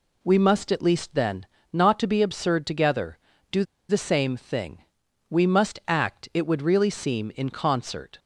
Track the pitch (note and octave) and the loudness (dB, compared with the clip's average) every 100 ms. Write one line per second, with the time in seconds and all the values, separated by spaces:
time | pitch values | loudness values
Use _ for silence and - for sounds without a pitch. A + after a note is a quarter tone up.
0 | _ _ F3+ G3 G3 G3+ - F#3+ E3+ F3 | _ _ 2 4 4 2 0 0 2 0
1 | - C#3+ A2+ F#2+ - _ _ E3+ F#3+ G#3+ | -2 -2 -2 -4 -12 _ _ 2 4 4
2 | G#3+ G#3 G3+ - F3+ E3 D3 D#3 D3+ B2+ | 0 0 0 -2 -2 -2 -2 0 2 0
3 | E2+ - _ _ _ F#3+ G3+ _ - G3 | -6 -10 _ _ _ -4 -4 _ -4 -4
4 | - D#3 C3+ B2+ - B2+ F2+ F2+ _ _ | 0 0 0 -4 -6 -6 -6 -14 _ _
5 | _ _ _ D#3+ F3+ F#3+ G#3+ - - D#3+ | _ _ _ 2 4 4 2 -4 -4 -2
6 | G#2+ _ - E3 D#3 D#3 D3 G3 G3+ - | -2 _ -6 -4 -2 -2 2 2 0 -2
7 | D3 A2+ G#2+ - C3+ - D#3 C3 - E2+ | -4 -4 -6 -6 -6 -2 -2 -2 -4 -12
8 | C2 - | -14 -20